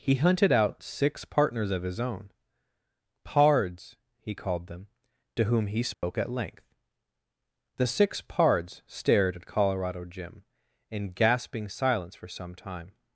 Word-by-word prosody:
He 135 -1 +4
hunted 180 +7 +4
out 105 -1 +3
six 145 +1 -2
partners 120 -8 +1
of 95 -2 -2
his 90 +4 -5
own 110 -5 -5 0.9
"pards," 145 -12 +3 0.2
he 110 -2 -7
called 90 -3 -4
them 90 +3 -13 0.5
to 115 - +3
whom 110 -1 +1
he 110 +4 -1
spoke 90 -7 -5
at 125 +1 -2
length. 115 -5 -7 1.1
The 125 - +1
six 195 - +2
pards 90 - +1
stared 95 -3 +2
at 85 - -15
Colorado 95 -3 -1
Jim 90 0 -12 0.5
in 100 -3 -6
gasping 110 +1 +1
silence 110 -5 -1
for - - -15
some 90 0 -10
time. 90 0 -11
105 Hz, 140 wpm, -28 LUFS, 90-125 Hz, 1.1 s, He